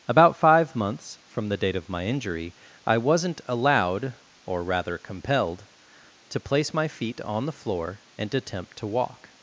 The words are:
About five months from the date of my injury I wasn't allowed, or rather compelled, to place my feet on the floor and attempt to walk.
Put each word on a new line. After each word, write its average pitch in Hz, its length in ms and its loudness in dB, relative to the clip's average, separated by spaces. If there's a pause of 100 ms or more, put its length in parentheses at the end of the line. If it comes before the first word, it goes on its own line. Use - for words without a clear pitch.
About 160 280 6
five 160 400 4
months 113 520 -4
from 107 220 -4
the 101 80 0
date 95 180 0
of 90 140 -6
my 87 160 -4
injury 98 480 -4 (320)
I 113 120 4
wasn't 160 500 0
allowed, 120 640 2 (320)
or 90 180 -4
rather 90 340 -2
compelled, 95 680 -4 (640)
to - 100 -6
place 147 340 -2
my 156 140 -2
feet 120 340 -6
on 107 240 -4
the 160 60 -4
floor 92 500 -4 (160)
and 107 160 -6
attempt 107 460 -6
to 110 80 -8
walk. 123 440 -4 (120)